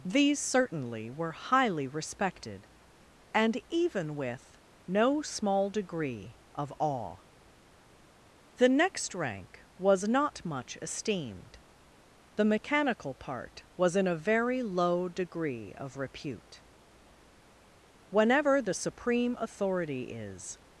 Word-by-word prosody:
These 285 +9 +4
certainly 130 - 0
were 165 +5 -5
highly 205 - +2
respected, 150 - -5 0.7
and 225 +3 +3
even 320 - -1
with 130 -3 -7 0.3
no 235 +11 +4
small 200 -8 0
degree 155 - -5 0.2
of 145 -1 -6
awe. 135 -8 -2 1.4
The 250 +1 +8
next 320 - +3
rank 120 - -7
was 195 +2 +4
not 275 +6 +2
much 135 - -7
esteemed; 160 - -5 0.8
the 210 0 +4
mechanical 225 - +1
part - - -11
was 180 0 +3
in 195 -1 +4
a 175 -1 +1
very 230 +9 +2
low 180 -3 +1
degree 165 - -5
of 135 -1 -12
repute. 135 -2 -10 1.5
Whenever 270 +7 +6
the 200 -10 -1
supreme 240 +9 0
authority 180 - -2
is 105 -6 -11
180 Hz, 105 wpm, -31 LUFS, 140-230 Hz, 1.5 s, The